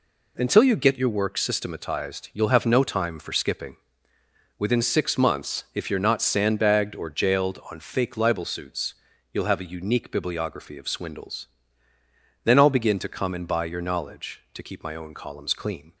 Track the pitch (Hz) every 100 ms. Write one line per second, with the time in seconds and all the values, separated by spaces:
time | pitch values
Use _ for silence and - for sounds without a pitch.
0 | _ _ _ - 127 214 262 180 135 127
1 | 127 104 98 - - - 90 78 - 76
2 | 71 - - 101 107 127 113 120 135 98
3 | 85 80 - - - 92 69 - _ _
4 | _ _ _ _ _ _ 101 120 117 156
5 | 147 - 127 71 - - - 104 - 95
6 | 104 113 - 104 104 107 107 104 104 101
7 | 82 76 98 95 95 92 - 80 - -
8 | 120 107 113 95 85 - 71 - - -
9 | _ _ _ 104 95 98 90 90 92 120
10 | - 104 87 85 82 78 - 71 - -
11 | 85 73 - - - _ _ _ _ _
12 | _ _ _ _ 110 131 143 131 110 98
13 | 98 - 95 90 87 82 85 87 90 90
14 | 71 76 - - _ - - 92 78 80
15 | 80 76 76 71 71 - 107 82 76 _